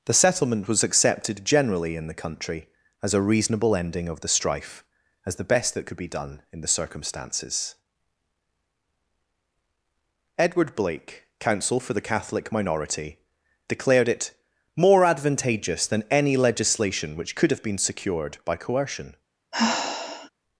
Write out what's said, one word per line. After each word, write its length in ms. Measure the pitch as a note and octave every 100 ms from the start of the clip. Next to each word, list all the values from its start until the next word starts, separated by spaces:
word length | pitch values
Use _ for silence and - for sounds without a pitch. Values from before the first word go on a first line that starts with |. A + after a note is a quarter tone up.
The 80 | -
settlement 540 | - F#3 F3+ C3 A2 G2
was 160 | G#2+
accepted 600 | F2+ - B2+ G2+ - G2+
generally 500 | G2 D3 C3 F2+ E2
in 120 | E2 D#2+
the 60 |
country 540 | D#2+ E2 D#2 - D#2+ - _ _ _
as 100 | G#2
a 80 | G2+
reasonable 540 | G2+ A2 G#2 A2 A2+
ending 340 | F#2+ F2 F2 E2+
of 120 | D#2
the 60 | -
strife 560 | - E2+ D2+ - - _ _ _ _
as 100 | -
the 80 | -
best 320 | F#2 B2 -
that 100 | G2+
could 120 | - F2+
be 100 | F2+
done 340 | D#2 C#2+ C#2+ _
in 100 | E2+
the 60 | D#2
circumstances. 1080 | - D#2+ D#2 C#2+ - B1 - C2 - - - _ _ _ _ _ _ _ _ _ _ _ _ _ _ _ _ _ _ _ _ _ _ _ _ _ -
Edward 380 | F3 F3 D3+
Blake, 500 | - F#2 D2+ - - _ _
counsel 400 | A#2 G2+ - A#2+
for 140 | -
the 80 | G2+
Catholic 500 | - A2 - G#2 -
minority, 680 | A2 F#2+ D#2+ D2+ - D2+ - _ _ _ _ -
declared 400 | A2+ - B2+ A#2
it 240 | - - _ _ _ _ -
more 260 | F#3 F#3+
advantageous 800 | F3+ D3+ C#3+ C#3 C3 A2 - D#2+ -
than 180 | G#2+ -
any 280 | C#3+ C#3+ C3
legislation 800 | B2 A2+ A2 - G2+ - D#2 D#2
which 180 | - -
could 140 | D#3+
have 120 | B2+
been 160 | A2+ G2
secured 600 | - - G2+ E2+ D2 - -
by 100 | E2+
coercion. 600 | - B2+ C#3 - C#2 - _ _ _ - A3+ - - - - - - _ _